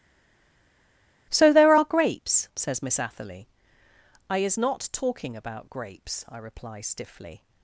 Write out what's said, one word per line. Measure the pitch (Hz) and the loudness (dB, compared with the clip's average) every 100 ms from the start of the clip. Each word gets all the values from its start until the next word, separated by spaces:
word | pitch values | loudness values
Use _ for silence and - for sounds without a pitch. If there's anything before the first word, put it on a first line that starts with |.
| _ _ _ _ _ _ _ _ _ _ _ _ _ | _ _ _ _ _ _ _ _ _ _ _ _ _
"So | - 311 | 6 8
there | 302 311 | 8 8
are | 311 | 6
grapes," | 302 320 294 123 - - - | 4 0 0 -2 -2 -2 -2
says | - - 131 | -10 -8 -6
Miss | 135 - | -4 -4
Atherley. | 117 - 104 90 113 _ _ _ _ _ _ _ _ | -4 -8 -14 -14 -20 _ _ _ _ _ _ _ _
"I | 190 | -2
is | 196 208 | -2 0
not | 240 - - | -2 -2 -8
talking | - 254 247 135 | -4 -4 -4 -10
about | 113 117 110 - | -10 -12 -12 -12
grapes," | 135 107 92 - - - | -12 -12 -14 -12 -12 -12
I | 117 | -16
reply | 113 - 117 107 | -16 -14 -14 -12
stiffly. | 104 - 113 - 90 78 _ _ | -10 -10 -12 -14 -18 -18 _ _